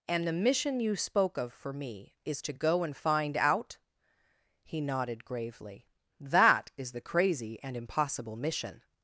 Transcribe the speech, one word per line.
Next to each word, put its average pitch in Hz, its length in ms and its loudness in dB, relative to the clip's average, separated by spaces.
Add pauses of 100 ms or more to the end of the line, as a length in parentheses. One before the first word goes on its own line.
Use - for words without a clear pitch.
"And 170 200 0
the 160 60 0
mission 254 460 0
you 214 160 0
spoke 190 420 0
of 123 160 -4
for - 200 -10
me 123 420 -10 (100)
is 151 180 -4
to 143 100 -6
go 160 320 2
and 147 120 -4
find 151 400 0
out?" 151 440 2 (840)
He 160 160 -6
nodded 127 460 -2
gravely. 113 640 -8 (280)
"That 147 600 6
is 123 160 -8
the 123 80 -6
crazy 143 600 0
and 131 140 -8
impossible 117 640 -4
mission." 120 460 -6 (200)